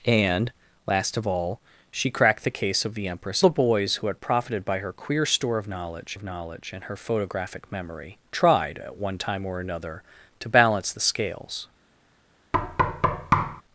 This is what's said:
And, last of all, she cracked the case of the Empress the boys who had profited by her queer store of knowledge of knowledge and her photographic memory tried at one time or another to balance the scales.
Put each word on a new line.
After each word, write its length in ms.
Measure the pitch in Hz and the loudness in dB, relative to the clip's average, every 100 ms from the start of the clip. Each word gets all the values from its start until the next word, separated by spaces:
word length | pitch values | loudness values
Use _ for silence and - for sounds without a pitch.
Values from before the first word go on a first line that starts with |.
And, 460 | 120 113 98 90 117 _ _ _ - | 4 4 4 2 0 _ _ _ 0
last 300 | 98 92 - | 0 2 -2
of 100 | 107 | 0
all, 320 | 90 87 - _ - _ | 0 -2 -6 _ -20 _
she 180 | - 135 | -4 -4
cracked 340 | - 117 - | 4 4 6
the 80 | 127 | -2
case 340 | - 101 98 | -2 -2 0
of 100 | 107 | -2
the 120 | 110 95 | -4 -6
Empress 360 | 87 98 92 | -6 -4 4
the 100 | 185 | 4
boys 460 | 151 123 107 98 | 6 4 4 2
who 120 | - 107 | 0 -2
had 140 | 92 | -4
profited 440 | - 120 120 107 | 0 0 0 -4
by 140 | 92 95 | -2 -2
her 140 | 98 | -4
queer 320 | - - 147 | -8 -4 0
store 320 | 151 - 127 113 | 0 0 0 -2
of 100 | 104 | -2
knowledge 480 | 92 87 82 - | -6 -6 -8 -10
of 100 | 101 | -10
knowledge 480 | 98 87 85 82 - | -8 -8 -8 -10 -12
and 100 | 95 | -12
her 120 | - 101 | -10 -10
photographic 760 | - 113 98 95 90 - - | -2 -2 0 -4 -6 -10 -8
memory 460 | 98 85 80 76 - _ | -8 -8 -10 -12 -18 _
tried 500 | - 170 120 73 - | 4 6 6 2 -6
at 140 | - - | -12 -4
one 200 | 98 95 | -4 -2
time 280 | - 98 98 | -4 -4 -4
or 140 | 90 | -4
another 420 | 92 85 85 80 - - - _ | -4 -6 -6 -10 -14 -20 -20 _
to 80 | 117 | 4
balance 440 | 123 117 104 - | 6 6 2 -2
the 80 | - | -4
scales. 680 | - - 107 87 - - - _ _ _ _ _ _ _ _ - - - - - - - - - - - _ | -4 -2 -4 -6 -10 -12 -12 _ _ _ _ _ _ _ _ -4 -2 -2 -2 0 -2 -2 0 2 2 -8 _